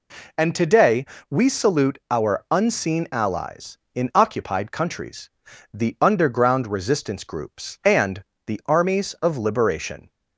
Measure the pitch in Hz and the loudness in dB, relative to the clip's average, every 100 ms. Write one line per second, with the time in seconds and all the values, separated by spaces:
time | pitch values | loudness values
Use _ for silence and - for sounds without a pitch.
0 | _ - - - 165 165 165 220 151 117 | _ -20 -12 -2 -2 0 4 6 6 4
1 | 135 - _ 143 262 - 214 156 135 - | -2 -18 _ 0 2 2 2 4 2 0
2 | _ 120 107 98 _ 170 233 - 165 160 | _ 0 2 0 _ 0 2 -2 -2 -2
3 | 165 120 104 85 76 50 - - _ 127 | -2 -2 -2 -2 -8 -12 -20 -20 _ -6
4 | 123 185 214 - - 95 104 - 170 - | 0 2 2 -2 -4 -6 -4 -6 -6 -6
5 | 62 - - _ - - _ 104 113 - | -12 -14 -20 _ -20 -20 _ -4 -4 2
6 | 175 202 151 117 123 131 110 101 92 143 | 2 4 0 2 2 2 -2 -4 -2 -2
7 | - 95 - 80 71 - - - 202 190 | -2 -10 -8 -10 -10 -14 -18 -2 2 2
8 | 101 95 - _ - 110 - 160 180 190 | 0 -4 -14 _ -10 -8 0 0 2 -2
9 | 196 - 170 143 107 107 110 78 - 69 | -4 -2 -2 0 -2 0 0 0 -8 -14
10 | _ _ _ | _ _ _